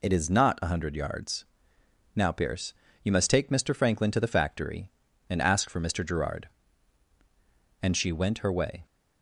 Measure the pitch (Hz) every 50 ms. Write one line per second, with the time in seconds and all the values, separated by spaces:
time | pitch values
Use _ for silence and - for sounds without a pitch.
0 | - 101 92 87 76 80 92 113 135 123 - - 92 87 87 85 82 76 71 76
1 | 71 69 - - - - - - - _ _ _ _ _ _ _ _ _ _ _
2 | _ _ _ 107 101 85 80 - 87 60 65 - - - _ _ _ _ _ _
3 | _ 104 98 92 - - - 135 143 - 139 131 - - 143 - - 117 110 -
4 | 107 107 - - - - - 90 76 73 _ - 78 - - 82 95 - _ _
5 | _ _ _ _ _ _ 92 85 65 87 98 101 - - - 90 82 82 - -
6 | 85 - 85 80 73 - 80 82 - - _ _ _ _ _ _ _ _ _ _
7 | _ _ _ _ _ _ _ _ _ _ _ _ _ _ _ _ - 95 87 -
8 | - 92 82 78 92 101 110 - - 101 90 87 78 - - 90 - _ _ _
9 | _ _ _ _